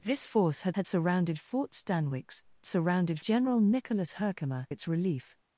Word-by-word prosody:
This 260 +6 +1
force 175 - +2
had 185 -1 -2
had 190 -1 -1
surrounded 175 -2 +1
Fort 260 - -4
Stanwix, 150 -9 -2 0.2
surrounded 175 -2 +1
General 240 +3 +3
Nicholas 210 - +2
Herkimer 150 -11 -4
its 145 - -6
relief. 165 -4 -2
180 Hz, 140 wpm, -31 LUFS, 160-210 Hz, 0.2 s, General